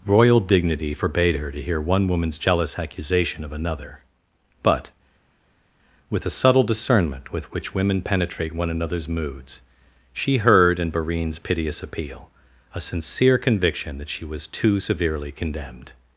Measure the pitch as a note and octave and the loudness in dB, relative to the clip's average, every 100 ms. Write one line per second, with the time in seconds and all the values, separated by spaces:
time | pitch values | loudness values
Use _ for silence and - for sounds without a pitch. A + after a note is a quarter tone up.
0 | G2 G#2 A#2+ A#2+ F#2 F#2 E2+ D#2 D#2 D2 | 4 6 8 6 6 4 4 -2 -4 -4
1 | D2 E2 F2 D2 C#2+ C#2+ C#2+ D#2+ D#2 F#2+ | -2 2 2 0 -4 -8 -4 -4 0 2
2 | F#2+ F2 E2 - - F2 D#2+ - D#2+ - | 2 0 -2 0 0 2 0 -4 -8 -8
3 | D#2 F2+ E2+ - D2 D2+ E2 D2+ - - | -2 0 0 -4 -8 -6 -4 -6 -10 -18
4 | _ _ _ _ _ _ A2 C#2+ - _ | _ _ _ _ _ _ 0 0 -4 _
5 | _ _ _ _ _ _ _ _ _ _ | _ _ _ _ _ _ _ _ _ _
6 | _ G2 F2+ - C3 C3 A2+ A2 - A2+ | _ -4 -2 2 4 4 2 0 2 2
7 | E2 C2+ - E2 - F2 - F#2+ G2 F#2+ | 2 -4 -8 -8 -6 -8 -4 -2 0 0
8 | - F#2+ E2+ - D#2+ E2 E2+ E2 E2 E2+ | 0 0 0 -4 -6 -2 -2 -2 -2 -4
9 | D#2+ E2 D2+ C2+ C2 - _ _ _ _ | -4 -4 -4 -8 -14 -18 _ _ _ _
10 | _ - - C3 G2+ G2+ F2+ F2 E2+ E2 | _ -6 -2 2 6 6 6 2 -2 -2
11 | D#2+ E2+ E2 D#2 - F2 D#2 D2 - - | -2 -2 -4 -6 -4 -2 -2 -6 -8 -8
12 | D2 C2 - _ _ _ _ F2+ - F2 | -8 -12 -18 _ _ _ _ -8 -6 -4
13 | - - C3 B2+ - G#2 F2 - - C#2+ | -4 2 4 4 2 4 2 0 -8 -8
14 | D2 - D#2 D2+ - - A2 G2+ - D#2+ | -8 -10 -8 -8 -8 0 2 2 0 0
15 | E2 D2+ D2 - E2 D2 C#2+ B1 B1+ - | 0 -2 -8 -6 -6 -4 -10 -14 -20 -20
16 | _ | _